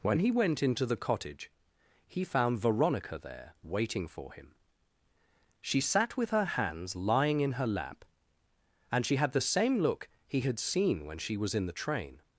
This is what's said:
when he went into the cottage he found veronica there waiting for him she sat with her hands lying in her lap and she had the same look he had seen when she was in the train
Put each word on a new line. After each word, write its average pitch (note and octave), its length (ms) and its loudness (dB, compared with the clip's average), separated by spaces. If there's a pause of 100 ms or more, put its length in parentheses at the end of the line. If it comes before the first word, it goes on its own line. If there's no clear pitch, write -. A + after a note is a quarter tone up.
when G#2+ 180 4
he A3 120 4
went G3+ 320 2
into B2+ 240 2
the A#2 100 0
cottage - 540 -4 (560)
he F3+ 160 -4
found B2 340 2
veronica A2 640 2
there B1+ 320 -12 (100)
waiting F#2+ 440 -2
for C#2 260 -12
him - 220 -18 (1040)
she - 180 0
sat G#3+ 380 0
with A#3 140 0
her G#3+ 120 4
hands F#2 520 -4
lying C3 440 2
in C#3 140 0
her B2 140 -2
lap E2+ 360 -4 (880)
and B2 140 0
she C#3+ 100 2
had C#3 160 2
the C3 160 0
same A#3+ 320 2
look C#3+ 300 0 (180)
he C3+ 140 0
had B2 180 -2
seen C3 480 0
when D#2 120 -8
she G#2+ 180 -4
was G2+ 180 -2
in G2 120 0
the F2 140 -8
train D#2+ 420 -4 (160)